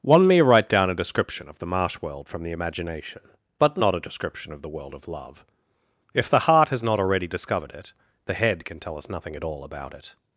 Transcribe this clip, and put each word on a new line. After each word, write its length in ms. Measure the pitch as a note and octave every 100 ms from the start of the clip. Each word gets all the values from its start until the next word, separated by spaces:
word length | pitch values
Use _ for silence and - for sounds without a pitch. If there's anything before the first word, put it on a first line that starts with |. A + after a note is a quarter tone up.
One 220 | - D#3+
may 160 | F#3 F3+
write 260 | C#3 A#2 -
down 220 | G#2 F#2
a 60 |
description 520 | F2 F2+ - - - D2
of 120 | -
the 80 | F2
marsh 340 | F#2 F2+ -
world 260 | D#2+ C#2+ C#2+
from 140 | E2
the 100 | E2+
imagination, 720 | E2 E2+ E2 E2+ D#2 - - _ _ _ _
but 180 | D3 D3
not 160 | G#2+
a 60 | F2+
description 520 | - - D#2+ - D#2+
of 120 | D2
the 60 | D#2
world 260 | D2+ C#2
of 120 | C#2+ -
love. 380 | D#2 B1+ C#2+ _ _ _ _ _ _ _
If 120 | C3+ -
the 120 | C3
heart 300 | - D#3+ D#3
has 140 | B2
not 180 | A2+ G#2+
already 280 | F#2+ F#2+ F2
discovered 440 | F2+ - F#2+ C#2+
it, 200 | D2 - _ _ _ -
the 80 |
head 300 | F#2 A2+ F2
can 140 | - D#2+
tell 180 | - D2+
us 140 | -
nothing 240 | F#2 D#2
at 80 | D2+
all 220 | D#2+ D2
about 300 | C#2 D2 C2+
it. 200 | C2+ - _ _